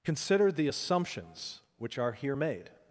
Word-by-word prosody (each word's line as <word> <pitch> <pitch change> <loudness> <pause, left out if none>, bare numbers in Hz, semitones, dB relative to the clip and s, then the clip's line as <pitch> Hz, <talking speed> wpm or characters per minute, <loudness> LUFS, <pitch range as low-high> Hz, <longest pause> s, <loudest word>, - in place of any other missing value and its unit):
Consider 195 +5 +4
the 155 -5 0
assumptions 145 - -2 0.2
which 115 +3 -8
are 120 -1 0
here 140 +6 -4
made. 155 +2 -3
145 Hz, 145 wpm, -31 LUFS, 120-175 Hz, 0.2 s, Consider